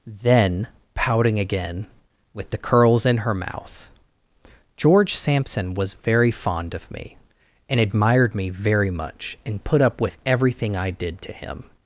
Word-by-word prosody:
Then, 110 -3 +1 0.3
pouting 115 -1 +1
again, 95 -1 -5 0.5
with - - -11
the - - -5
curls 120 -1 +4
in 125 -2 +3
her 110 -1 -2
mouth; 90 -1 -11 0.9
'George 195 +6 +4
Sampson 135 -11 +2
was 100 0 -2
very 115 +4 +2
fond 85 -6 -6
of - - -11
me, - - -14 0.5
and 130 -3 +1
admired 110 +3 +3
me 95 -3 -5
very 100 +2 0
much, 80 -4 -8
and 105 -2 -8
put 150 -2 +2
up 120 -3 +1
with - - -3
everything 125 -5 0
I 95 0 -3
did 90 -1 -8
to - - -7
him. - - -13
110 Hz, 150 wpm, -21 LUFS, 95-120 Hz, 0.9 s, curls